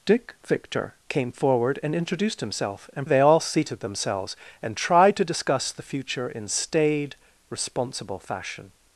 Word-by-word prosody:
Dick 230 +4 +2
Victor - - -3
came 130 -5 -1
forward 130 -1 +2
and 150 0 -2
introduced 185 +6 -2
himself, 100 -1 -5
and 140 -1 -5
they 135 - +4
all 155 +3 +8
seated 150 -8 -1
themselves, 95 -1 -4 0.2
and 110 -2 -7
tried 190 +4 +7
to 195 - +2
discuss 155 -5 -1
the - - -13
future 130 -2 -5
in 110 -3 -10
staid, 150 - +1 0.3
responsible - - -5
fashion. - - -9
145 Hz, 145 wpm, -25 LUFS, 125-170 Hz, 0.3 s, all